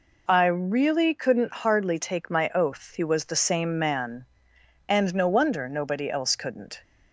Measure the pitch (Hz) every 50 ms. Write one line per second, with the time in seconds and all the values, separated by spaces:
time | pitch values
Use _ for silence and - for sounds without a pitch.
0 | _ _ _ _ _ - 185 180 180 180 175 180 180 185 208 247 277 302 311 330
1 | 330 320 311 - - 262 254 240 240 220 - - - 226 214 214 196 180 165 160
2 | - - 185 175 - - 170 160 160 - - 185 170 143 135 - - - - -
3 | 170 156 160 156 - - 165 - - - 180 170 165 170 165 160 160 151 143 131
4 | 123 117 117 123 127 _ _ _ _ _ _ - - _ _ _ _ - 202 208
5 | 202 185 175 190 180 180 185 240 302 311 220 151 127 127 143 151 147 139 147 139
6 | 143 139 - 143 131 - - - - 135 107 - - - - - - _ _ _
7 | _ _